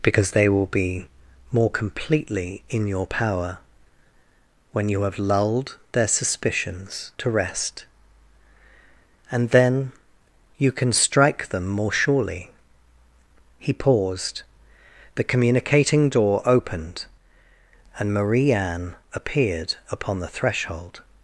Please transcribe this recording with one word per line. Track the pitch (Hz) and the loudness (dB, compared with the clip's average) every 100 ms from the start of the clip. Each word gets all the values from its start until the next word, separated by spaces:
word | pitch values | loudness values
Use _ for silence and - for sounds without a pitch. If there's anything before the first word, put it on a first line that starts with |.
Because | - - 98 | 4 2 2
they | 107 104 | 4 4
will | 98 95 | 4 0
be | 101 92 92 - _ - - - | -2 -2 -6 -12 _ -20 -20 -4
more | 120 110 | 0 0
completely | - 104 - - 156 - 101 90 98 - | -2 -6 -8 -2 -2 -2 -6 -6 -12 -6
in | 113 104 | -4 -2
your | 95 | -4
power | 92 - 113 95 87 92 _ _ _ _ _ _ _ _ _ _ _ | -4 -2 -2 -2 -4 -8 _ _ _ _ _ _ _ _ _ _ _
when | 113 104 | -4 -2
you | 98 | 0
have | 101 95 | -2 -2
lulled | 101 101 104 117 135 - _ | 0 2 2 -2 -4 -16 _
their | 120 107 | 0 0
suspicions | - - - 117 - - 92 95 - - - | 0 -2 -2 -4 -4 -6 -10 -12 -12 -14 -6
to | 123 | -2
rest, | 110 92 - - - - _ _ _ _ _ _ - - - - - _ _ - | 0 -2 -4 -8 -10 -20 _ _ _ _ _ _ -20 -20 -20 -20 -20 _ _ -6
and | 123 120 | -2 4
then | 127 127 131 131 - _ _ _ _ _ - | 6 6 2 -4 -12 _ _ _ _ _ 0
you | 139 | 0
can | - 127 | 2 0
strike | 110 - 143 143 - - | 2 2 4 4 2 -6
them | 95 90 | -4 -2
more | 101 107 | -2 -2
surely" | - - 139 95 87 - _ _ _ _ _ _ _ _ _ _ _ | 0 2 2 0 -6 -14 _ _ _ _ _ _ _ _ _ _ _
He | - | -6
paused; | - 143 117 92 92 - - - _ - - - - - - | 0 2 4 2 -4 -8 -10 -18 _ -20 -20 -20 -20 -10 -6
the | |
communicating | - 127 120 127 - 147 139 151 147 | 0 2 4 2 4 2 4 4 4
door | 123 104 101 120 | 4 2 2 4
opened, | 127 - 87 80 - - - _ _ _ _ _ _ - - | 2 2 -8 -10 -14 -18 -20 _ _ _ _ _ _ -20 -6
and | 104 | -2
Marie | 101 104 120 143 | 0 2 4 4
Anne | 107 92 85 90 - _ | 2 0 -4 -8 -12 _
appeared | - - 147 117 82 80 - - | -8 -4 0 0 -2 -6 -8 -8
upon | - - 95 | -8 -4 -4
the | 85 | -6
threshold. | - 127 - - 85 87 - _ _ | -4 -4 -2 -8 -10 -12 -20 _ _